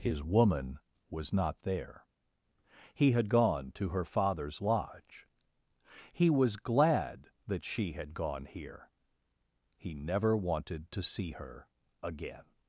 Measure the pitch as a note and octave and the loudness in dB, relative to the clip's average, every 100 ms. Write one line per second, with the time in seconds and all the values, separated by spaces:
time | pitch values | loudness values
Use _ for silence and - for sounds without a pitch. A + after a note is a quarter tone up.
0 | G2 D#2 D#2 G#2 A2 D2+ C2 C#2 _ _ | -2 -2 2 6 6 4 -2 -10 _ _
1 | _ E2 D2+ F#2+ E2 - F#2+ F#2 - - | _ -8 -2 0 0 -2 -4 -2 -4 -14
2 | _ _ _ _ _ _ _ - - - | _ _ _ _ _ _ _ -20 -20 2
3 | C#3+ A#2+ G#2 A#2 A2+ D2 C2+ - G2 F#2 | 4 4 4 4 4 2 -6 -4 -2 -2
4 | F2 A2+ G2 E2+ D2 - G2+ A2+ - - | -2 0 0 0 -6 -4 0 0 -2 -14
5 | _ - _ _ _ _ _ _ _ - | _ -20 _ _ _ _ _ _ _ -20
6 | - - E3+ C#3+ B2+ G2+ - A#2+ D#3+ C3 | -20 2 4 6 2 0 0 4 4 4
7 | C#2 - - _ - F#2 - - F#2+ D#2 | 0 -10 -20 _ -6 -6 -4 -4 -4 -4
8 | D2+ D#2+ D#2+ C#2 C#2 F2+ C#2+ - - _ | -8 -4 -4 -4 -8 -12 -12 -16 -20 _
9 | _ _ _ _ _ _ _ _ F2 D2+ | _ _ _ _ _ _ _ _ -8 -6
10 | D2+ F#2+ A2 A2 F2+ D#2 - D#2+ D#2+ - | -2 2 2 2 2 -2 -2 -8 -6 -6
11 | F2+ - F2 D2 C2+ - - _ _ _ | -6 -4 -6 -6 -12 -12 -20 _ _ _
12 | F2 D2+ D2+ C#2 - _ | -8 -6 -10 -10 -20 _